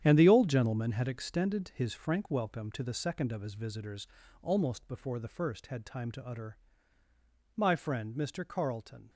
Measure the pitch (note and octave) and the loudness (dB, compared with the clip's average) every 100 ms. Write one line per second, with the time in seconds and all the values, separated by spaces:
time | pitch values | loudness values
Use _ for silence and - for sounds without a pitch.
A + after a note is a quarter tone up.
0 | D3+ D3+ E3+ A#3 G3+ C3+ A2+ A2 A2+ A2 | 8 10 10 10 6 4 4 2 0 -2
1 | B2+ C3 - E3+ F#3+ G#3 F3+ - A#2+ - | -2 -4 -6 -2 -2 -2 -8 -6 -6 -4
2 | - F3 - C3+ A2 A#2 A2 - B2 A#2 | -4 -4 -2 -4 -4 -8 -8 -6 -6 -4
3 | E3+ - B2+ A2 G#2 G2+ A2+ G#2+ G#2 G2+ | -6 -4 -4 -4 -10 -8 -8 -8 -10 -12
4 | - - - - - G3+ D3 - - C3 | -14 -20 -20 -14 -2 0 0 -4 -10 -10
5 | C3+ A#2+ A2 - E3 G#2+ - B2+ G#2+ C3 | -6 -6 -8 -6 -6 -6 -10 -12 -10 -8
6 | A#2+ C3+ B2 A2+ A2 - _ _ _ _ | -8 -8 -12 -10 -12 -14 _ _ _ _
7 | _ _ _ _ _ - G3+ E3+ - B2+ | _ _ _ _ _ 0 2 2 0 -4
8 | A2 A#2+ D3 - - F3+ D3 A2+ - A#2+ | -4 -4 -6 -6 -8 -4 -2 -4 -10 -20
9 | G#2+ | -20